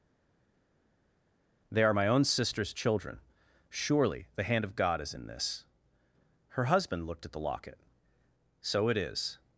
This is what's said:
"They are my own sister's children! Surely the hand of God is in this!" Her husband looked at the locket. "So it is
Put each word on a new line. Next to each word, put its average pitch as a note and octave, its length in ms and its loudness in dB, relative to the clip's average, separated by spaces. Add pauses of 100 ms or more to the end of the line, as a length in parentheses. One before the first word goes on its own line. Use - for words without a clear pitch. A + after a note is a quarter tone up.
(1700)
"They G#2+ 120 4
are G#2+ 120 6
my G2+ 120 4
own C3 180 6
sister's - 480 0
children! G#2+ 480 -2 (480)
Surely B2 580 0 (100)
the G#2 60 -4
hand A2 220 0
of G2 120 -8
God E2+ 240 2
is - 140 -8
in A#1 160 -10
this!" - 380 -8 (880)
Her B2+ 100 0
husband F#2 420 0
looked E2 200 -10
at E2 80 -12
the D#2 60 -8
locket. D2 420 -8 (800)
"So G#2+ 260 -2
it A#2 100 0
is D2 420 -6 (200)